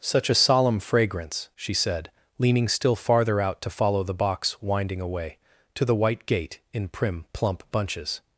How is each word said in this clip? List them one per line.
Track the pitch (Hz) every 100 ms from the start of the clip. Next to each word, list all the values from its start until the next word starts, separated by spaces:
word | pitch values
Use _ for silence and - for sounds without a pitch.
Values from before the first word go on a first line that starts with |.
Such | - 139 -
a |
solemn | 117 - 131 127 107
fragrance," | - 120 110 92 80 - -
she | - -
said, | 98 107 85 85 _ _ -
leaning | 123 123 117
still | - 131
farther | 113 - 117 113 104
out | 95 -
to | 95
follow | - 107 101
the | 95
box | 92 101 92 - -
winding | 101 98 98 92
away | 90 90 80 - _ _ _
to | -
the | 123
white | 110 110 117
gate | - 101 80 - _
in | 117 95
prim, | - 113 85 -
plump | - 107 92 -
bunches. | 107 98 87 76 - _